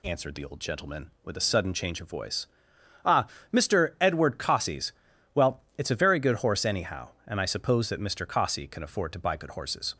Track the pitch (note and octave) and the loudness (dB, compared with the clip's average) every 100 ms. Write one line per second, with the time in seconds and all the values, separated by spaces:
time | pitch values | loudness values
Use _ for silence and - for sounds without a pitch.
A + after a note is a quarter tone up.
0 | F#2 E2+ D2 D2 C#2+ C#2+ - D2+ D2 D2 | -4 -6 -6 -8 -10 -8 -6 -6 -8 -10
1 | - _ - E2 - A#2 F#2+ F2 F2+ E2 | -12 _ -12 -4 2 2 0 -4 -4 -6
2 | E2 D#2 G#1 - - _ _ _ _ _ | -8 -8 -6 -8 -10 _ _ _ _ _
3 | F3+ D#3 B2 - - A#3+ - F#3+ D#3+ - | 2 2 2 -12 -2 0 4 4 4 4
4 | F#3 E3 D#3 - - C#3 - C#2+ - _ | 2 4 2 2 2 2 0 -6 -8 _
5 | _ _ _ C#3+ C3+ - _ - C#3+ A#2+ | _ _ _ 4 4 2 _ -8 -2 4
6 | F#3+ E3+ C3 A#2 A#2+ G2+ A2+ G2 E2 C#2+ | 4 6 2 2 2 2 0 -2 -6 -10
7 | A#1+ _ - G#2 F#2 - - A#2+ A2 - | -12 _ -6 -2 -2 -2 2 2 2 -2
8 | G2+ - F2 - F#2+ - C#2 - D2+ - | -4 -4 -2 0 0 -2 -8 -10 -8 -6
9 | E2 E2+ E2+ D#2+ D2 - C#2+ - - | -6 -2 -4 -4 -8 -10 -8 -8 -8